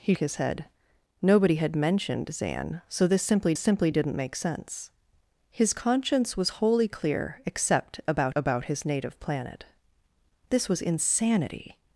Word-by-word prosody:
He 200 -2 +3
his 150 -2 -3
head. - - -3 0.6
Nobody 195 -3 +6
had 155 0 -2
mentioned 155 +1 -1
Zan, 165 +1 -5
so 185 - +3
this 190 0 +3
simply 195 -5 +2
simply 195 -5 +2
didn't 150 -3 0
make 135 -2 -5
sense. - - -6 0.6
His 225 -4 +2
conscience 255 0 0
was 185 +2 -1
wholly 225 +1 +4
clear 155 -7 -4
except - - 0
about 145 -4 0
about 135 -3 0
his 150 -2 -4
native 140 -5 -4
planet. 140 -5 -7 0.8
This 255 -2 +1
was 185 -4 0
insanity! 180 - +1
175 Hz, 140 wpm, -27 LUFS, 150-215 Hz, 0.8 s, Nobody